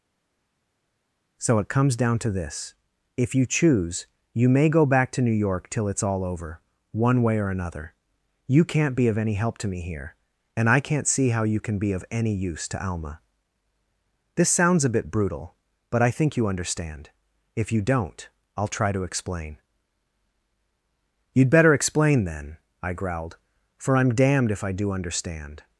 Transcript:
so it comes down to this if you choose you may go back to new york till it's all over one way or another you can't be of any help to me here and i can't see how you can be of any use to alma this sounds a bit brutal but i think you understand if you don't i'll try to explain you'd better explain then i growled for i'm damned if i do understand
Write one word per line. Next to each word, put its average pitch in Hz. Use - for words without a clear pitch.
so 110
it 95
comes 139
down 117
to 110
this 85
if 123
you 131
choose 98
you 120
may 139
go 156
back 131
to 135
new 117
york 98
till 110
it's 98
all 98
over 85
one 120
way 110
or 101
another 87
you 147
can't 151
be 127
of 107
any 110
help 113
to 107
me 90
here 80
and 113
i 117
can't -
see 131
how 113
you 107
can 104
be 101
of 92
any 113
use 92
to -
alma 80
this 175
sounds 175
a 123
bit 107
brutal 82
but 120
i 123
think 147
you 113
understand 85
if 113
you 110
don't 113
i'll 104
try 101
to 95
explain 82
you'd 131
better 160
explain 147
then 78
i 90
growled 85
for 135
i'm 127
damned 131
if 104
i 98
do 101
understand 82